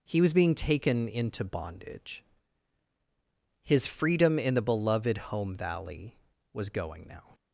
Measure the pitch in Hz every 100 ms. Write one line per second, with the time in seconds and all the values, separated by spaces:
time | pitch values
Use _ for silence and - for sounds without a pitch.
0 | _ 165 175 170 175 156 - 147 147 120
1 | 117 113 117 - 98 90 85 85 - -
2 | - - _ _ _ _ _ _ _ _
3 | _ _ _ _ _ _ - 143 - -
4 | 156 170 165 156 127 123 110 110 107 110
5 | 117 110 - 104 98 92 87 85 87 85
6 | 104 _ _ _ _ - 101 101 80 80
7 | 85 73 _ _ _